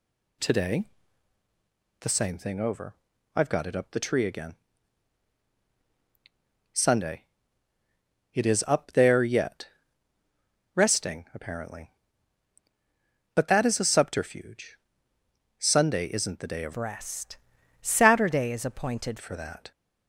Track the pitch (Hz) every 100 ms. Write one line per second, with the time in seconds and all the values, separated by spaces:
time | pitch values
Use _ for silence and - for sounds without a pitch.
0 | _ _ _ _ - 110 90 127 214 _
1 | _ _ _ _ _ _ _ _ _ _
2 | 117 - 101 85 104 98 113 98 98 _
3 | _ _ _ - 151 85 85 92 - -
4 | - 139 104 87 80 - _ _ _ _
5 | _ _ _ _ _ _ _ _ _ _
6 | _ _ _ _ _ _ _ - - 117
7 | 82 80 _ _ _ _ _ _ _ _
8 | _ _ _ - 113 107 - 147 - -
9 | 127 123 120 120 - _ - _ _ _
10 | _ _ _ _ _ _ _ - 208 -
11 | - 80 85 - - 85 82 82 80 _
12 | _ _ _ _ _ _ _ _ _ _
13 | _ _ _ - 156 196 233 - 190 -
14 | 143 - - - - - - - _ _
15 | _ _ _ _ _ _ - 147 151 98
16 | 87 107 104 87 85 82 78 95 117 101
17 | - - - - _ _ _ _ - -
18 | 226 226 202 147 120 120 127 - 143 117
19 | - 113 - 87 80 82 - _ _ _